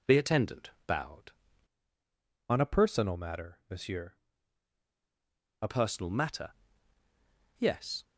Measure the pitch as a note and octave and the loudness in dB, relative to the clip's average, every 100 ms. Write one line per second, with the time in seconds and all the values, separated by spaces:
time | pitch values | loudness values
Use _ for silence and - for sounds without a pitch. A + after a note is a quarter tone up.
0 | - C#3 C#3+ D#3 A2+ - - _ - D#2 | 6 4 6 2 2 -4 -16 _ -4 -4
1 | C#2 D#2 - _ _ _ _ _ _ _ | -4 -14 -20 _ _ _ _ _ _ _
2 | _ _ _ _ - B2 D3 - G#3+ - | _ _ _ _ -2 0 4 4 4 2
3 | G2+ F2+ E2+ E2+ E2+ - _ F2+ - F2+ | 0 -2 -6 -8 -10 -16 _ -12 -6 -6
4 | F2 _ _ _ _ _ _ _ _ _ | -8 _ _ _ _ _ _ _ _ _
5 | _ _ _ _ _ _ G#2+ B2+ A2 - | _ _ _ _ _ _ -4 0 0 -2
6 | F2 G#2+ D#3 - - _ _ _ _ _ | -4 -2 -4 -6 -12 _ _ _ _ _
7 | _ _ _ _ _ _ A3+ - - - | _ _ _ _ _ _ -2 -2 -10 -12
8 | _ | _